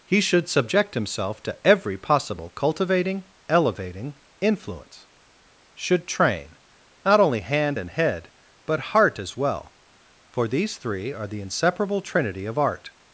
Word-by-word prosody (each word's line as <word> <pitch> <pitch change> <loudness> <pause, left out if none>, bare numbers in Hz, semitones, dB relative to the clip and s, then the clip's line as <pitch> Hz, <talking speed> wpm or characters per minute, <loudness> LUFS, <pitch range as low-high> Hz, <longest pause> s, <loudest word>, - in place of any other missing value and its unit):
He 195 +3 +3
should 175 -3 +3
subject 190 - +2
himself 110 -1 -4
to - - -6
every 190 - +5
possible 95 - -1
cultivating, 185 - 0 0.2
elevating 140 - 0 0.2
influence, 210 0 -3 0.7
should 180 -1 0
train, - - 0 0.5
not 205 +2 +7
only 125 - +5
hand 145 +4 0
and 90 - -6
head, - - -1 0.3
but - - 0
heart - - +4
as - - -8
well; - - -3 0.6
for 120 -2 -1
these 185 - -2
three 110 +2 -5
are 110 -6 -8
the 105 0 -9
inseparable 180 - 0
trinity 105 - -2
of 110 +4 -7
art. 145 -2 -1
150 Hz, 135 wpm, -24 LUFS, -, 0.7 s, not